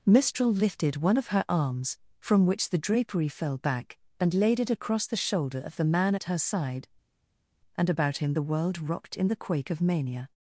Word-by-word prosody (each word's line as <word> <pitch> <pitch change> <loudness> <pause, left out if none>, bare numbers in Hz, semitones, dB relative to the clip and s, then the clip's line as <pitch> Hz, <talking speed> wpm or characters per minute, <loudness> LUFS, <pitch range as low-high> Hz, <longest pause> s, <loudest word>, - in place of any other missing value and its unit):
Mistral 245 +2 +6
lifted 190 -8 0
one 180 +8 +3
of 265 -2 0
her 195 -1 +1
arms, 130 -5 -1 0.2
from 200 -4 +4
which 185 - 0
the 175 - +1
drapery 205 -4 0
fell 140 -2 -5
back, 130 -3 -4 0.2
and 180 -2 +2
laid 215 +5 +3
it 245 0 0
across 220 -1 -1
the - - -4
shoulder 145 -11 -1
of 145 - -11
the 165 - 0
man 180 +5 +3
at 195 -2 -3
her 180 - 0
side, 145 -8 -2 0.9
and 175 - +1
about 150 -4 +1
him 145 -1 -1
the 155 0 0
world 160 +4 -2
rocked 165 +2 -6
in 190 0 +1
the 220 0 -2
quake 155 -4 -4
of 165 - -3
mania. 135 -8 -1
175 Hz, 200 wpm, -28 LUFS, 145-200 Hz, 0.9 s, Mistral